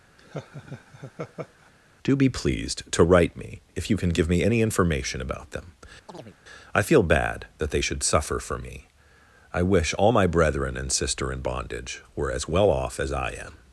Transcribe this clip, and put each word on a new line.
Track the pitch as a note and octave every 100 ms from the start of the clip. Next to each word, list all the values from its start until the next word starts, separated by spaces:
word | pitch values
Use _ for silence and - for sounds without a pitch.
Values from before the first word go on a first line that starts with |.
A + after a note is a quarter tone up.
| _ _ - C#3+ - C#3 - C3+ - - C3+ - D#3 - - _ _ _ _ _
Do | - C3+
be | C3
pleased | - D2 A#1 B1 - -
to | -
write | E2+ F2+ E2+ -
me | - - _
if | - -
you | G2+
can | F2+
give | E2 E2
me | F2
any | E2+ A#2
information | A2 - F2 C#2+ C2+ C2
about | B1+ - -
them. | - F2 _ - - - E3+ A2+ - - - -
I | -
feel | G#2 D#3
bad | E2+ D2 A#1 A1 - _
that | D2
they | D2
should | C#2 C#2
suffer | - D#2+ - B1+
for | - B1+
me. | A#1+ - - _ _ _ _ _ _
I | F2+
wish | F2+ F#2+ D#2+
all | - G2+
my | A#2+ F#2
brethren | E2 D#2 C#2 C2+ B1
and | C2
sister | - C#2 - C2
in | C2
bondage, | B1+ B1+ A#1 A#1+ B1 - - -
were | C2+
as | B1+ -
well | E2+ G#2
off | C2+ B1+ -
as | C#2
I | C#2 A#1+ -
am. | - - -